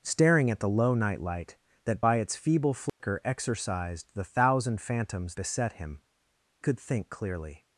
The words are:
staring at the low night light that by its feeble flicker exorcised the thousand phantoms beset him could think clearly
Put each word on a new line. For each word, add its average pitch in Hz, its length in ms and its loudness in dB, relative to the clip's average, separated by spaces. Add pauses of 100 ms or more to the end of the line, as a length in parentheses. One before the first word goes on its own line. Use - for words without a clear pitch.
staring 160 460 4
at 107 100 -2
the 101 100 0
low 113 240 4
night 107 280 0
light 87 360 -6 (280)
that 113 160 0
by 117 180 4
its 110 180 -2
feeble 151 380 2
flicker - 520 -6
exorcised 92 880 -4
the 98 100 -4
thousand 123 560 2
phantoms 104 540 -4
beset 113 380 -4
him 76 300 -10 (560)
could 131 200 -2
think 110 320 -6
clearly 80 540 -8 (140)